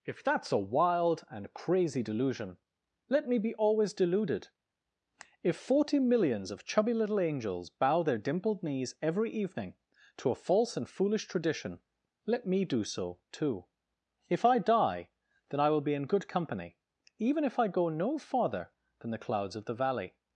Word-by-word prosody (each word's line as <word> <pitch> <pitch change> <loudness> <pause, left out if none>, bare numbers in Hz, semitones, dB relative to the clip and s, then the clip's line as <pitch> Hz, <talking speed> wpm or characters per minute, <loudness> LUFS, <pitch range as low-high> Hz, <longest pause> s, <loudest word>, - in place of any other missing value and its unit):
"If - - -10
that's - - 0
a 100 -1 +1
wild 170 - +3
and 100 -2 -12
crazy 170 -6 +1
delusion, 110 -4 -3 0.5
let 280 +3 +2
me 245 0 +3
be 225 0 -1
always 215 -2 +3
deluded. 190 +3 +1 1.0
If - - +2
forty 290 +2 +3
millions 210 - +3
of - - -10
chubby 215 +3 +2
little 215 -2 +1
angels 110 - -2
bow 135 - +3
their 155 -8 +1
dimpled 185 - -2
knees 130 -5 -3
every 190 +9 +1
evening 190 - -5 0.4
to - - +1
a - - -6
false 225 +6 +3
and - - -5
foolish 200 +3 0
tradition, 160 - -3 0.5
let 235 0 -1
me 190 +1 +2
do 130 - 0
so, 90 -2 -6
too. - - -3 0.6
If 175 - -1
I 245 +2 +7
die, 215 - +3 0.4
then 140 - -3
I 145 +1 +6
will 150 0 +3
be 145 0 0
in 140 -1 -3
good 200 -2 +1
company, 90 - -5 0.4
even 285 +8 +2
if 255 -4 -1
I 240 - +5
go 175 -3 +1
no 180 - -1
farther 225 - -2 0.3
than 115 - -7
the 110 - -6
clouds 100 -3 -3
of 105 -1 -9
the 120 - -5
valley." 130 -6 -2
170 Hz, 170 wpm, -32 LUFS, -, 1.0 s, I